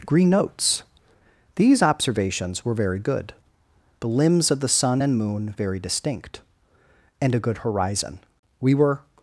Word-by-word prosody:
Green 180 Hz, +4 st, +4 dB
notes: 195 Hz, -, +2 dB, 0.7 s
"These 270 Hz, 0 st, +5 dB
observations 100 Hz, -10 st, -1 dB
were 120 Hz, -, -1 dB
very 100 Hz, -5 st, -2 dB
good, 100 Hz, -, -5 dB, 0.7 s
the 115 Hz, -, -5 dB
limbs 160 Hz, +7 st, +3 dB
of 150 Hz, -3 st, 0 dB
the 135 Hz, -, -2 dB
sun 130 Hz, 0 st, +3 dB
and 140 Hz, -4 st, +1 dB
moon 105 Hz, 0 st, -4 dB
very 95 Hz, -3 st, -4 dB
distinct, -, -, -5 dB, 0.8 s
and 130 Hz, -3 st, +1 dB
a -, -, +2 dB
good 115 Hz, 0 st, -4 dB
horizon. 100 Hz, -3 st, -3 dB, 0.4 s
We 130 Hz, +2 st, +4 dB
were 140 Hz, -1 st, +2 dB
120 Hz, 145 wpm, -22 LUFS, 105-140 Hz, 0.8 s, These